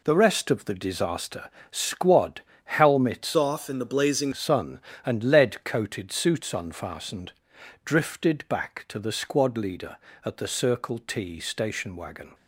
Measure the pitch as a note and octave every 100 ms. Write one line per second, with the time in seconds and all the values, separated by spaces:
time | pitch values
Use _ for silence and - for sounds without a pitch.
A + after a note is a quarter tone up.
0 | - D#3+ A3 - - C3 - F#2 F#2+ F2+
1 | F2 E2+ - - - - - - - -
2 | F3+ E3 E2+ - _ _ - - D3+ C#3
3 | B2+ - - E3 C#3+ D3+ - C3 A#2 C3
4 | C#3+ C#3+ C#3+ C3 - C#3 D2 C2 - -
5 | - A2+ A#2+ D3+ A#2+ - - B2 G#2+ -
6 | F#2+ - E3+ E3 - F#2+ E2+ - F#2+ D#2+
7 | - G2 F2+ _ _ - - - - D#3
8 | - - E3+ D#3 - F#2 - - - G#2+
9 | G#2+ - - D3 C3+ A2+ G2 F2+ - -
10 | - - A2+ - G#2 - B2+ A#2+ - A#2
11 | - - F2+ E2 - - A2 - G2+ F2+
12 | D#2+ D2 D2 -